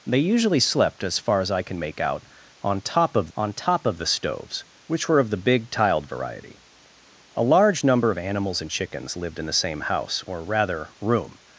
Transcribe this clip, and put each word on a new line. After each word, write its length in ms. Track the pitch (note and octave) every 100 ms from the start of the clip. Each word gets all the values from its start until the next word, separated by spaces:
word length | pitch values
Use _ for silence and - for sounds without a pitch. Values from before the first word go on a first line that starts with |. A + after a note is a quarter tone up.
They 120 | - B2+
usually 420 | E3 A#3 A3+ D#3
slept, 440 | - D3 F2+ -
as 160 | F#2 -
far 220 | - G2+
as 100 | F#2
I 100 | F#2
can 160 | F#2 F2+
make 240 | D#2 -
out, 220 | D2 D2 - - - -
on 180 | G2+ G2
top 340 | - E3+ E3+
of 140 | A2+ E2 -
on 160 | G#2+
top 320 | - - F3+ A#2
of 140 | D#2+
the 80 | D#2
stoves, 580 | - D#2 G1+ - - - - -
which 220 | D#3+ -
were 120 | D3+
of 120 | A#2
the 60 | G2+
big 320 | G#2+ B2+ A2+
tiled 380 | A2+ G#2+ D#2+ C#2+
variety. 520 | B1+ B1+ A1 - - _ _ - _ _ - _ -
A 80 |
large 400 | A#2+ E3 G#3 E3+
number 280 | C#3 B2+ A#2
of 60 | F2
animals 440 | F2+ G2+ G2 F2
and 80 | D#2
chickens 460 | - F#2 C#2 B1+ F2
lived 240 | E2+ D#2+
in 60 | D#2
the 80 |
same 280 | - F2 D2+
house, 420 | - F2+ A#1 - -
or 160 | F2
rather 480 | E2+ G#2+ G2+ E2 D2+ -
room. 400 | G#2 A#2 - - _